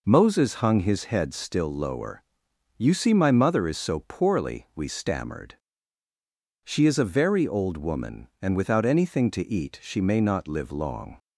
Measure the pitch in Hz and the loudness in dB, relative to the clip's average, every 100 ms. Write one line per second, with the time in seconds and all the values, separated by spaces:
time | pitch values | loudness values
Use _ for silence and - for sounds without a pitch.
0 | - 135 220 196 131 - 113 110 92 98 | 6 6 6 4 0 2 2 2 2 -2
1 | - 107 73 - - 90 80 73 71 62 | -2 -2 -2 -6 -6 -4 -4 -4 -6 -6
2 | 55 - _ _ _ _ _ _ 120 185 | -10 -14 _ _ _ _ _ _ 0 2
3 | 233 214 151 123 139 160 85 76 - 78 | 2 4 6 6 4 2 -2 -4 -4 -6
4 | - - 185 180 67 60 _ - 71 - | -6 -2 0 0 -4 -10 _ -10 -8 -6
5 | - 71 58 - 55 - _ _ _ _ | -6 -6 -8 -14 -18 -20 _ _ _ _
6 | _ _ _ _ _ _ - - 151 143 | _ _ _ _ _ _ -8 2 2 4
7 | 110 131 175 202 139 104 95 80 78 73 | 0 2 2 0 0 0 -2 -4 -4 -4
8 | 57 55 60 _ 95 95 95 110 117 156 | -6 -12 -18 _ -2 0 2 2 2 2
9 | 180 135 120 - 87 98 71 - - 107 | 0 0 0 -2 -4 -4 -4 -10 -6 -2
10 | 95 110 107 95 73 76 64 73 76 57 | 0 2 2 0 -4 -6 -6 -6 -6 -6
11 | 53 - _ | -12 -18 _